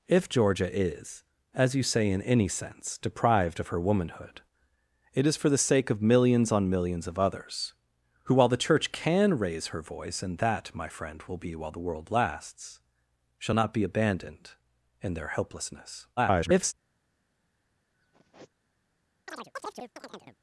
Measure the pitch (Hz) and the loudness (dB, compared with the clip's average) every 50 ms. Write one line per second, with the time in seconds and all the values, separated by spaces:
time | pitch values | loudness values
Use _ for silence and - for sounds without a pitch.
0 | _ - 170 185 185 - - 127 107 101 95 92 95 87 - 101 95 85 76 - | _ 4 2 2 2 2 2 4 4 4 4 2 0 -2 0 0 0 0 -2 -6
1 | - - - - _ _ _ _ _ _ _ - 131 127 131 139 120 - - 117 | -14 -16 -18 -18 _ _ _ _ _ _ _ 0 2 2 2 0 0 0 2 2
2 | 107 101 95 95 101 120 123 120 101 87 - - - - - - - - - - | 2 2 2 0 2 2 4 4 4 2 0 -6 -8 -12 -14 -14 -14 -14 -12 -6
3 | - 110 - - - 120 113 101 90 85 - - 85 - 92 87 87 98 107 98 | -8 -8 -4 2 4 4 4 4 4 2 -2 -6 -6 -4 -2 0 2 2 2 2
4 | 87 82 - - - - _ - _ _ _ _ _ _ _ _ _ _ _ _ | 0 -4 -8 -14 -16 -18 _ -20 _ _ _ _ _ _ _ _ _ _ _ _
5 | _ _ _ 135 139 156 147 - - 156 143 135 - - 147 135 131 - 123 101 | _ _ _ 0 0 0 0 2 0 2 2 2 2 4 4 2 4 2 -2 2
6 | 107 110 120 123 123 123 123 120 117 110 110 101 98 92 92 92 87 87 87 85 | 4 6 6 6 6 6 4 4 4 4 2 2 2 2 2 0 0 -2 -4 -4
7 | 85 - 87 95 95 95 - - - - - - - - _ _ _ _ _ _ | -6 -6 0 2 0 0 0 -4 -14 -12 -10 -10 -10 -10 _ _ _ _ _ _
8 | _ _ _ _ _ - 131 135 123 120 123 123 - - 160 139 - - - - | _ _ _ _ _ 2 6 6 6 6 4 0 2 2 2 2 2 -2 -6 -4
9 | - 160 170 190 208 202 175 117 104 87 82 82 - - - 82 76 - 85 78 | 0 2 4 4 4 4 2 2 0 -2 -2 -6 -8 -8 -8 -8 -8 -8 -12 -10
10 | 78 90 - - 107 92 87 - 113 113 107 - - - - 90 80 80 - - | -10 -8 -8 -6 -6 -6 -4 -2 0 0 0 -2 -6 -10 -10 -10 -10 -10 -10 -12
11 | 85 78 76 80 - - 92 82 - 87 82 80 78 78 78 87 87 87 82 78 | -12 -12 -12 -14 -10 -10 -10 -8 -8 -10 -8 -8 -10 -10 -8 -8 -6 -6 -6 -8
12 | 80 - 107 117 117 90 71 69 - - - - - - - _ _ _ _ _ | -6 0 0 2 2 0 -2 -8 -14 -16 -18 -18 -20 -20 -20 _ _ _ _ _
13 | _ _ _ _ _ _ _ _ - - 107 110 110 107 - 113 98 90 - 107 | _ _ _ _ _ _ _ _ -4 -2 0 0 0 0 0 -2 -2 0 0 0
14 | 110 107 98 85 - - - - _ - - _ _ _ _ _ _ _ _ _ | 0 0 0 -2 -6 -12 -16 -18 _ -20 -20 _ _ _ _ _ _ _ _ _
15 | - 98 85 80 76 - - - 95 - - 82 - - - - - - - - | -8 -6 -6 -6 -8 -6 -6 -6 -6 -6 -10 -14 -14 -14 -14 -18 -18 -18 -18 -18
16 | - _ _ - 120 104 98 87 82 - 185 190 - - - _ _ _ _ _ | -20 _ _ -2 0 2 2 2 4 2 2 2 2 -2 -8 _ _ _ _ _
17 | _ _ _ _ _ _ _ _ _ _ _ _ _ _ _ _ _ _ _ _ | _ _ _ _ _ _ _ _ _ _ _ _ _ _ _ _ _ _ _ _
18 | _ _ _ _ _ _ _ - - _ _ _ _ _ _ _ _ _ _ _ | _ _ _ _ _ _ _ -20 -20 _ _ _ _ _ _ _ _ _ _ _
19 | _ _ _ _ _ - 320 277 214 160 _ - - 415 - - 247 226 _ - | _ _ _ _ _ -16 -16 -16 -16 -16 _ -12 -14 -12 -12 -12 -14 -14 _ -20
20 | 339 254 - 180 - - - _ | -18 -16 -16 -18 -18 -20 -20 _